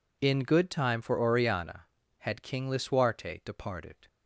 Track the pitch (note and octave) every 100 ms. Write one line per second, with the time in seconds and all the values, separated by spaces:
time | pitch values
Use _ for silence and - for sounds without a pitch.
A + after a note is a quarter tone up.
0 | _ _ C#3 C3+ B2 D#3+ F#3 - C3 A#2
1 | - A#2+ A#2 A#2+ A#2+ F#2 E2+ F2+ - _
2 | _ _ - G#2+ - C3 C3 C3 - C3
3 | B2 - F2 E2 - - G#2+ F2 E2 -
4 | - _